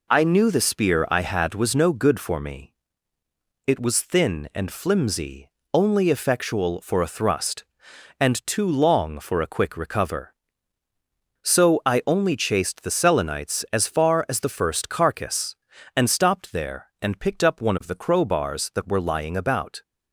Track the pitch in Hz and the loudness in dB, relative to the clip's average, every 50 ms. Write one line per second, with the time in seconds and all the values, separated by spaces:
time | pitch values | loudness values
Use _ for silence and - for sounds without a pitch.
0 | _ _ 120 143 160 165 170 196 220 233 180 127 - - - - 113 92 87 80 | _ _ 2 4 4 4 4 4 4 4 2 2 0 0 0 0 2 2 4 2
1 | 78 - - 87 90 78 92 90 82 82 - 98 117 117 - 139 160 180 156 107 | 2 2 0 0 0 0 -2 -2 -2 -2 -2 -2 -2 0 2 2 2 2 0 2
2 | 131 143 127 95 - - 87 76 71 73 69 67 73 _ _ _ _ _ _ _ | 2 2 2 2 -2 -6 -6 -4 -4 -8 -10 -12 -16 _ _ _ _ _ _ _
3 | _ _ _ _ _ _ _ _ _ _ _ _ _ - 135 - 123 120 117 - | _ _ _ _ _ _ _ _ _ _ _ _ _ -2 -2 0 0 -2 -2 -2
4 | - _ - 180 170 110 85 76 73 - - - 95 90 - - - 165 208 202 | -4 _ 0 2 2 2 -2 -4 -8 -8 -6 -6 -6 -6 -8 -6 -2 0 2 2
5 | 143 107 - - 76 69 67 67 67 _ _ _ _ _ - 160 196 214 208 202 | 2 0 -2 -4 -6 -8 -10 -16 -20 _ _ _ _ _ 2 2 2 4 2 2
6 | 190 175 143 - - 139 123 - - - 120 104 90 87 87 - - - 107 92 | 2 2 2 2 2 -2 -2 -2 -2 -4 -2 0 0 -2 -2 -4 -6 -2 0 0
7 | 85 80 - - 107 107 82 71 - - - - _ _ _ _ _ - - - | 0 0 -2 -2 0 0 0 0 -4 -8 -8 -8 _ _ _ _ _ -20 -20 -20
8 | - - _ _ 139 127 123 - _ - - - 208 185 151 131 147 165 165 117 | -20 -20 _ _ 2 2 2 0 _ -4 -2 -2 0 0 2 4 4 4 4 2
9 | 82 78 76 73 - - 95 85 80 - - - 101 - - 80 80 - - 107 | 0 -2 -8 -12 -6 -2 -2 -2 -2 -2 0 -2 -2 -2 -2 -10 -10 -4 -2 -2
10 | 95 85 - 69 65 - _ _ _ _ _ _ _ _ _ _ _ _ _ _ | -2 -2 -4 -8 -8 -12 _ _ _ _ _ _ _ _ _ _ _ _ _ _
11 | _ _ _ _ _ _ _ _ _ - - 180 175 170 165 - _ 131 123 123 | _ _ _ _ _ _ _ _ _ 0 4 6 6 6 4 4 _ 0 0 2
12 | - - 160 196 202 190 147 113 - - 110 98 92 - - - - 92 - - | 2 0 0 0 0 -2 -2 -2 -2 0 0 0 0 -2 -6 -8 -8 -6 -4 2
13 | - 175 170 123 87 78 73 73 73 - - - - _ - 110 - - - 160 | 2 4 4 2 0 -2 -6 -8 -8 -8 -8 -8 -6 _ -2 -2 -2 0 0 2
14 | 160 160 165 165 - - 127 - - 131 - - 90 82 78 - - _ - - | 2 2 2 0 -2 -4 -6 -4 -4 -6 -2 -2 -2 -2 -2 -4 -8 _ -2 2
15 | 170 156 - - - - - - - - - _ _ _ _ - - - _ 131 | 2 0 2 -2 -8 -6 -6 -6 -6 -8 -10 _ _ _ _ -20 -20 -4 _ 0
16 | 127 117 - - 185 180 190 _ - - - 85 76 67 67 67 - _ _ _ | 2 2 2 2 2 2 2 _ -6 -8 -6 -6 -6 -4 -8 -12 -16 _ _ _
17 | - 101 101 _ - 196 - _ - 165 - _ 113 110 98 87 - - 87 - | -4 -4 -4 _ -4 -4 -2 _ 2 2 2 _ -2 0 0 0 -2 -6 -10 -6
18 | - - 170 180 165 104 90 76 71 71 73 73 - - _ 101 - 90 98 98 | 0 0 2 2 2 2 0 -2 -2 -4 -6 -6 -8 -4 _ -6 -4 -2 -2 -2
19 | 87 85 78 78 78 78 87 95 90 135 131 98 73 - - - _ _ _ _ | 0 0 -2 -4 -4 -4 -6 -4 -2 -2 -2 -2 -4 -8 -14 -20 _ _ _ _
20 | _ _ | _ _